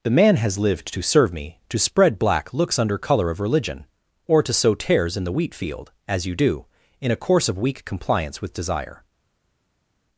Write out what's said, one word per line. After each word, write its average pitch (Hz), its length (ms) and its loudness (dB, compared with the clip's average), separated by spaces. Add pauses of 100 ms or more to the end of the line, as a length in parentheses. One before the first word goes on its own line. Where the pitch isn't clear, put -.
The 117 140 2
man 202 200 6
has 107 200 -2
lived 101 360 0
to 92 100 -6
serve 123 280 4
me, 78 280 -12 (100)
to - 80 -4
spread 156 400 2
black 95 380 0
looks 170 240 -2
under 104 180 0
color 101 320 0
of 85 100 -4
religion, 101 460 -2 (440)
or 156 140 4
to 123 100 -4
sow 113 200 2
tares 98 440 0
in 92 80 -4
the 87 80 -4
wheat 165 240 -4
field, - 360 -10 (160)
as 95 200 -4
you 90 80 -4
do, 85 320 0 (340)
in 127 100 -2
a 110 60 0
course - 320 2
of 92 80 -4
weak 131 280 -4
compliance 87 540 -4
with - 140 -8
desire. 80 520 -6 (1120)